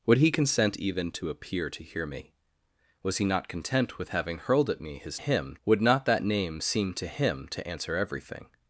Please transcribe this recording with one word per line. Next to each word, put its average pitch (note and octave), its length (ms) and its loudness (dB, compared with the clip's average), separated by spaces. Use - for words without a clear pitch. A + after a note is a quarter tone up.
Would A#2+ 120 8
he D3+ 140 6
consent A#2+ 460 2
even F2 340 -2
to E2 180 -6
appear D#2+ 400 -4
to - 140 -10
hear D#2+ 220 -6
me? C2+ 280 -10
Was F#2+ 140 0
he G#2 80 2
not F#2+ 220 0
content A#2+ 500 -2
with F2 120 -6
having E2+ 280 -2
hurled C#3 320 2
at - 120 -4
me D2+ 160 -10
his - 240 -10
him? C#2+ 400 -2
Would G#2 160 6
not B2+ 240 4
that - 180 2
name F#2+ 380 -2
seem G2 320 -2
to F2+ 140 -6
him D#2+ 420 -2
to - 180 -8
answer E2+ 280 -4
everything? - 520 -6